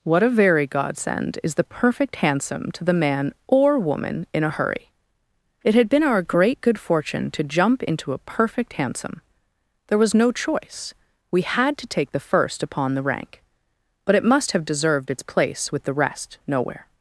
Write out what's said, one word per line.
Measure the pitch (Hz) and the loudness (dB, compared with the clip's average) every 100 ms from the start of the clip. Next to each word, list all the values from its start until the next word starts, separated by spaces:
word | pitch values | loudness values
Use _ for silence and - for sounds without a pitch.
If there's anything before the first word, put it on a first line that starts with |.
What | 165 170 | 2 2
a | 233 | 4
very | 233 196 156 | 4 4 4
godsend | 143 143 139 - - - - - | 2 -2 -4 -6 -6 -4 -4 -4
is | 160 | -4
the | 151 | -2
perfect | - - 247 - 285 | -4 2 0 2 -4
hansom | - 160 139 - - - | 0 0 0 -4 -8 -8
to | - | -4
the | 175 | 0
man | 175 147 139 139 - - | 2 2 0 -2 -6 2
or | 262 285 294 | 4 4 2
woman | 160 - - - 175 | 0 -2 -4 -6 -4
in | 156 | -2
a | 156 | -2
hurry! | - 139 - _ _ _ _ _ _ _ _ | -2 -4 -4 _ _ _ _ _ _ _ _
It | 220 | 2
had | 220 226 | 4 4
been | 285 | 2
our | 311 208 | 4 0
great | 170 175 196 - | 0 2 2 2
good | 240 214 | 0 0
fortune | - 165 - 139 135 | 0 -2 0 -6 -6
to | - | -6
jump | 147 156 202 254 | -2 2 2 2
into | - 160 - | -2 -4 -4
a | 131 | -8
perfect | - - 226 - 240 - | -6 -2 -2 -2 -6 -4
hansom; | 127 - - - _ _ _ _ _ _ _ | -4 -4 -10 -14 _ _ _ _ _ _ _
there | 214 | 2
was | 220 | 4
no | 214 240 | 4 2
choice, | - - 302 - - - - _ _ _ | 0 -4 -4 -6 -16 -16 -16 _ _ _
we | 180 | -2
had | 175 - 269 294 | 0 0 0 -2
to | 240 | -6
take | - 143 | -4 -2
the | - | -6
first | - 180 147 - | 0 2 2 -4
upon | 156 - 135 | -6 -2 -2
the | 135 | -2
rank, | 135 - - - _ _ _ _ _ _ | -2 -4 -8 -18 _ _ _ _ _ _
but | - | 2
it | 196 | 2
must | 226 277 - | 4 2 2
have | 185 | -4
deserved | 156 147 160 143 135 | -2 -2 0 0 -2
its | 131 | -8
place | - - 143 139 - | -4 0 0 -2 -6
with | 143 | -6
the | - 139 | -4 0
rest | 139 - - - - | -2 -2 -16 -12 -4
nowhere. | 139 - - - _ | -2 -2 -8 -18 _